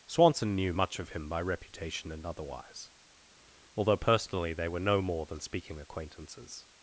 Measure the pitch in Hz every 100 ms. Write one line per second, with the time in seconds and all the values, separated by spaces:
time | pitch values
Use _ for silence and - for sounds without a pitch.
0 | - - 170 - 104 98 95 87 92 -
1 | 87 87 76 82 90 90 - - 80 -
2 | 82 80 85 80 73 65 - - - -
3 | - - - - - - - - 104 101
4 | - 110 - 95 85 82 82 87 98 101
5 | 92 82 78 78 - 92 - 78 80 -
6 | 78 - 78 - 120 - - -